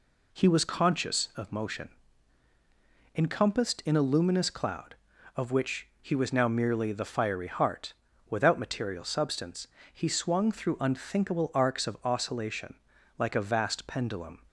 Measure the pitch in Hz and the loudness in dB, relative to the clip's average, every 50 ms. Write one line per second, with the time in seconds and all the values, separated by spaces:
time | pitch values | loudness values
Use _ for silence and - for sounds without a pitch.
0 | _ _ _ _ _ _ _ - - 185 165 160 - - - - 170 180 175 - | _ _ _ _ _ _ _ 4 6 6 6 6 2 0 0 2 2 2 2 0
1 | - - - - - - _ - 104 - 104 107 110 95 - - 82 82 - _ | -2 -2 -2 -4 -4 -4 _ -10 -8 -6 -4 -6 -4 -4 -6 -8 -10 -14 -16 _
2 | _ _ _ _ _ _ _ _ _ _ _ _ _ _ _ _ _ _ _ _ | _ _ _ _ _ _ _ _ _ _ _ _ _ _ _ _ _ _ _ _
3 | _ _ _ - 165 160 - - 208 208 202 247 240 - - - - 156 151 156 | _ _ _ 0 0 0 4 2 2 4 4 2 0 0 -4 -4 0 2 2 4
4 | 143 131 135 156 170 185 180 185 175 - - - - 107 90 76 - - - _ | 4 4 4 4 4 4 2 2 0 -2 -4 -4 -4 -4 -4 -6 -12 -16 -20 _
5 | _ _ _ _ - - _ - 131 120 131 131 131 - - - - _ _ _ | _ _ _ _ -20 -10 _ -6 -4 0 0 0 0 0 -6 -8 -10 _ _ _
6 | _ - 156 131 131 - 127 127 123 117 113 117 120 120 117 113 113 107 104 104 | _ -4 -2 0 0 2 2 2 4 4 4 2 2 2 2 0 0 -2 -2 -4
7 | 104 - - - 117 104 98 90 90 90 - - 156 113 87 - - - - _ | -6 -4 0 0 0 2 0 -2 -6 -8 0 0 0 0 0 -4 -12 -16 -16 _
8 | _ _ _ _ _ _ 113 104 - 160 170 - 113 - - - 117 101 92 87 | _ _ _ _ _ _ -2 4 4 4 4 4 -4 -8 -6 -6 -4 -6 -6 -6
9 | 82 - - 151 151 143 - - 98 87 - - - _ _ - - - _ - | -8 -6 -2 -2 -2 -2 -4 -8 -8 -10 -12 -14 -16 _ _ -20 -20 -20 _ -4
10 | - 160 - - - 175 170 185 208 226 208 - - 180 160 - 135 131 131 - | -2 -2 -2 -2 0 0 0 2 2 0 0 0 -2 -4 -2 0 0 0 0 -2
11 | - - - 202 190 - 185 170 160 - - 139 127 131 131 - - 120 104 - | -4 -4 -2 -2 0 0 0 -2 -2 0 2 2 2 4 2 -2 -6 -6 -6 -4
12 | - 123 123 120 - - 127 120 110 110 - - - - - _ _ _ _ _ | -2 -2 0 0 -2 -4 -4 -4 -4 -4 -6 -8 -10 -12 -18 _ _ _ _ _
13 | _ _ _ - 117 113 - 117 101 101 117 113 107 101 - - - - - 135 | _ _ _ -2 -2 0 0 -2 0 2 0 0 2 0 -4 -6 -8 -8 -4 -4
14 | 123 113 107 87 85 80 85 - _ _ | -4 -2 -4 -8 -10 -12 -14 -18 _ _